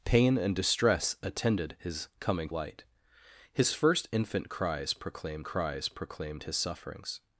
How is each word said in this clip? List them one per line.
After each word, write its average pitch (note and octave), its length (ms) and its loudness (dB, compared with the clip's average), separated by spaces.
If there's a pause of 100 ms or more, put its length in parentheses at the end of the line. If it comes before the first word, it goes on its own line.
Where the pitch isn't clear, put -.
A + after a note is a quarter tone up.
Pain B2+ 340 6
and G2 180 2
distress F#2+ 680 2
attended G2 560 0
his E2 300 -6 (100)
coming E2 300 0
light. D#2 360 -6 (680)
His - 200 2
first - 380 2
infant A2 380 -2
cries D#2 460 -2
proclaimed D#2 540 -8
cries D2 460 -2
proclaimed D2+ 540 -8
his - 140 -6
sufferings. - 640 -8 (180)